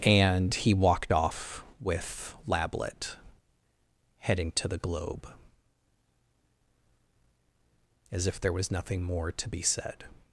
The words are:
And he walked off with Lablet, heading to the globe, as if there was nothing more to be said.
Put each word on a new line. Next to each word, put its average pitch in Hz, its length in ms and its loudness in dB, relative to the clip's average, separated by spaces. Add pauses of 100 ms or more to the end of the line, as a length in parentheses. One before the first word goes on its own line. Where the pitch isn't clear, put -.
And 95 500 6
he - 200 4
walked 92 400 4
off - 520 0 (180)
with - 540 -4 (120)
Lablet, - 720 -4 (1000)
heading 87 340 0
to - 140 -4
the 87 100 -2
globe, 82 500 -6 (2750)
as 92 140 -2
if 95 140 -2
there 92 140 0
was 90 180 -4
nothing 90 320 -4
more 85 280 -2
to - 180 -8
be 90 120 -6
said. - 440 -4 (280)